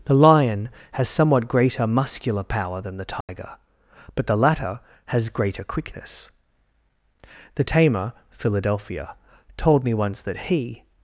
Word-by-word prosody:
The 140 - +2
lion 135 -8 +6 0.2
has 130 -2 0
somewhat 140 -8 +5
greater 125 -1 +2
muscular 115 -3 0
power 90 0 -5
than 95 -1 -10
the 95 - -9
tiger, - - -11 0.6
but - - -2
the 110 - +1
latter 135 +2 +1 0.3
has 115 -2 0
greater 100 -3 -3
quickness. - - -8 1.2
The - - +1
tamer 145 -9 +2 0.2
Philadelphia 105 -1 -4 0.4
told 150 -5 +4
me 120 -2 0
once 105 -2 -2
that - - -7
he 125 -11 -4
115 Hz, 130 wpm, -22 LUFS, 105-135 Hz, 1.2 s, lion